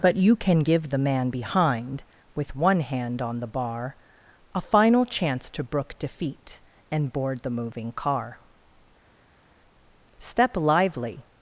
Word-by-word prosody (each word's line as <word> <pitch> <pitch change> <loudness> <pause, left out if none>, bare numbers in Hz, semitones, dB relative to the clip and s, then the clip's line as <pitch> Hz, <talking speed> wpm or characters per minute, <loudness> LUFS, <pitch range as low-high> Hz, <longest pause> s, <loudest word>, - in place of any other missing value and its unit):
But 180 -2 +6
you 195 +5 +6
can 180 -7 +3
give 160 0 +2
the 140 - 0
man 135 -2 +1
behind, 130 -1 0 0.3
With 145 -2 -5
one 180 +5 +4
hand 125 -3 -4
on 120 0 -4
the 120 - -6
bar, 120 +2 -5 0.6
A 185 - 0
final 225 +6 +6
chance 160 - -2
to - - -5
brook 140 +2 -4
defeat, - - -8 0.3
And 150 -4 -1
board 135 -2 -4
the 130 - -4
moving 115 -1 -6
car. 125 -4 -3 1.8
Step 245 0 +2
lively! 155 - +1
140 Hz, 135 wpm, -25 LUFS, 125-170 Hz, 1.8 s, But